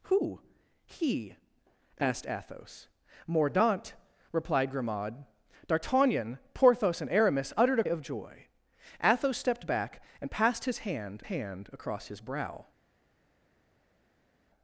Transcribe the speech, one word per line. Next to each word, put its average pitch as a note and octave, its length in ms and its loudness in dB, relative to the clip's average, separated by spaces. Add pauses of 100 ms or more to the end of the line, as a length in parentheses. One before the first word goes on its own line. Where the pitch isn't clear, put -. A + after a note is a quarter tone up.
"Who? C3+ 380 0 (460)
He?" C3+ 500 -2 (600)
asked C3 260 0
Athos. - 640 -10 (400)
"Mordaunt," E3 680 2 (380)
replied D3 400 2
Grimaud. A#2 540 -4 (420)
D'Artagnan, D#3+ 720 2 (160)
Porthos A3 460 6
and C3 100 -4
Aramis D#3+ 440 2
uttered B3 240 4
a G3+ 60 2
of E3 180 0
joy. G2+ 460 -10 (560)
Athos B3 340 2
stepped A#3+ 300 -2
back A#2 360 -2 (180)
and C#3 100 -8
passed A3+ 360 0
his B3 120 -4
hand A2 460 -6
hand G2+ 500 -6
across - 360 -8
his G#2 120 -10
brow. B2+ 460 -8 (2000)